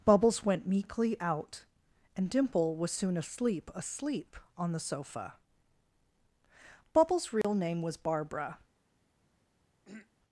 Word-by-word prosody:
Bubbles 215 +1 +7
went 195 -4 +1
meekly 200 +3 0
out 165 -3 -3 0.5
and 190 -1 -1
Dimple 180 -12 +2
was 170 +1 -2
soon 185 -1 0
asleep 215 - -2
asleep 275 - -5 0.2
on 175 0 -2
the 165 - -2
sofa. 145 -3 -7 1.6
Bubbles' 325 -2 +5
real 210 -1 +2
name 170 -3 -1
was 165 -1 -4
Barbara. 155 -2 -3
190 Hz, 105 wpm, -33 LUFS, 165-225 Hz, 1.6 s, Bubbles